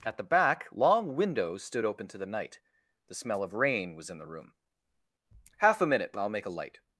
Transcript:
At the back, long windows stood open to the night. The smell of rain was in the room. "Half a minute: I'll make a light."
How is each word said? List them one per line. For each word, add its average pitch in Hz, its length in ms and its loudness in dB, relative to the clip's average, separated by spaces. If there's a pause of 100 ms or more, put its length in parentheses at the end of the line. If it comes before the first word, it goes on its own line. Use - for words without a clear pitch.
At 110 140 -4
the 107 60 -8
back, 160 480 2
long 165 440 4
windows 113 480 0
stood 117 220 -2
open 104 240 -2
to 101 100 -16
the 95 80 -6
night. 101 340 -8 (480)
The - 60 -16
smell 104 280 -4
of 90 100 -4
rain 107 440 0
was 80 120 -14
in 85 100 -12
the 78 80 -14
room. 80 280 -16 (1040)
"Half 214 240 6
a 175 40 4
minute: 120 300 2
I'll 104 140 -2
make 104 160 -4
a 101 60 -6
light." 80 300 -10 (200)